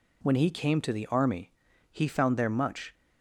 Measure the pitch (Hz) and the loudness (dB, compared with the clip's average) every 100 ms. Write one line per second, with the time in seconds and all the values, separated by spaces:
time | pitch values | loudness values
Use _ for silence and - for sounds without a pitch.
0 | _ _ 143 131 170 175 147 156 - 107 | _ _ 0 2 2 0 0 0 -2 -6
1 | 110 123 135 90 92 _ _ _ _ - | -2 2 2 0 -8 _ _ _ _ -4
2 | 151 - 131 123 113 110 135 - - _ | -2 2 2 2 0 0 -2 -6 -16 _
3 | _ _ | _ _